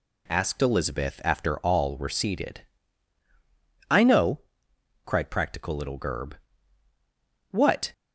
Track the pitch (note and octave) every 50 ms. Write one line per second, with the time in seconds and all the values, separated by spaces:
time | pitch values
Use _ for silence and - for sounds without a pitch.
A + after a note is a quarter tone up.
0 | _ _ _ _ _ - E2+ F2+ F#2+ - - - C#3 B2 A#2 F2+ D#2 - C#2+ C#2+
1 | C#2+ C2+ - - - E2 D#2 - - E2 D2 - - F2 F2+ E2+ C#2+ C#2 C#2+ C#2
2 | C#2 C#2 - - - G#2+ F#2 - - - - - - _ _ _ _ _ _ _
3 | _ _ _ _ _ _ _ _ _ _ _ _ _ _ _ _ _ _ D3 F#3
4 | A#3 B3 A#3+ B2 F2 F2 C#3+ - _ _ _ _ _ _ _ _ _ _ _ _
5 | _ - - F2 D2 - - G#2 D#2+ - - - - - D#2 D2 D2 C2+ C#2 C#2
6 | - C#2+ B1 A#1 C2+ D2 - - _ _ _ _ _ _ _ _ _ _ _ _
7 | _ _ _ _ _ _ _ _ _ _ - G3 C#4 C#4+ - - - - - _
8 | _ _